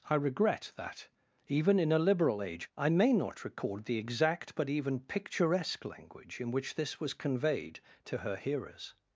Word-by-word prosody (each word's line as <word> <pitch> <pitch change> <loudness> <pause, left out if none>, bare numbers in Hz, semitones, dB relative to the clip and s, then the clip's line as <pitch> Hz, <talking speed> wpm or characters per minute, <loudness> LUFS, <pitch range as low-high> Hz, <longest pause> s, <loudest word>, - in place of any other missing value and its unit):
I 150 - +4
regret 150 +9 +1
that, - - -9 0.4
even 160 +8 +4
in 160 -3 +3
a 160 - +6
liberal 165 - +4
age, 85 -4 -6
I 145 - +2
may 200 +11 +6
not 210 - 0
record 100 +2 -6
the 120 0 -1
exact 120 +10 0
but 155 -3 -1
even 140 -3 -1
picturesque 180 +1 0
language - - -12
in 120 -1 -4
which 135 +1 -2
this 155 -2 -3
was 145 -4 -2
conveyed 135 - -1 0.3
to - - -4
her 100 - -4
hearers. 135 +4 -5
145 Hz, 170 wpm, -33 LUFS, 125-165 Hz, 0.4 s, a